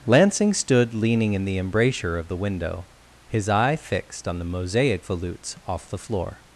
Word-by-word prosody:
Lansing 205 +2 +6
stood 120 -10 +3
leaning 110 -1 +2
in 95 0 -2
the 95 -1 -2
embrasure 95 -1 +1
of 85 -1 -7
the 90 - -5
window, 90 -3 -4 0.4
his 110 -2 -2
eye 110 +8 +4
fixed 155 - -6
on 85 - -4
the 85 - -7
mosaic 90 +10 0
volutes 90 -3 -7
off - - -6
the - - -7
floor. - - -6
100 Hz, 175 wpm, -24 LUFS, 90-120 Hz, 0.4 s, Lansing